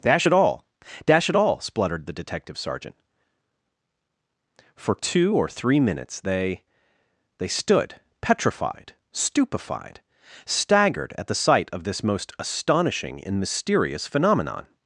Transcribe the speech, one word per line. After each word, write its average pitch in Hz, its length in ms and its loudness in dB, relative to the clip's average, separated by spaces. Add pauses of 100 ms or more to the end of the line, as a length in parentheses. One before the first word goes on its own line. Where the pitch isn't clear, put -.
"Dash 151 260 4
it 160 60 6
all! 160 320 2 (420)
Dash 156 220 6
it 170 80 0
all!" 190 240 2
spluttered 85 460 -2
the 82 80 -10
detective 80 440 -10
sergeant. - 380 -8 (1800)
For - 200 -2
two 185 400 0
or 107 160 0
three 139 320 0
minutes 78 400 -2
they 92 400 -2 (800)
they 92 80 -4
stood - 480 0 (260)
petrified, - 720 -2 (180)
stupefied, - 920 -4 (440)
staggered 202 720 2
at - 120 -8
the - 60 0
sight 120 360 4
of 87 140 -8
this 98 180 -4
most 104 360 -2
astonishing 143 840 -2
and 98 160 -2
mysterious 95 680 -2
phenomenon. 143 600 0 (180)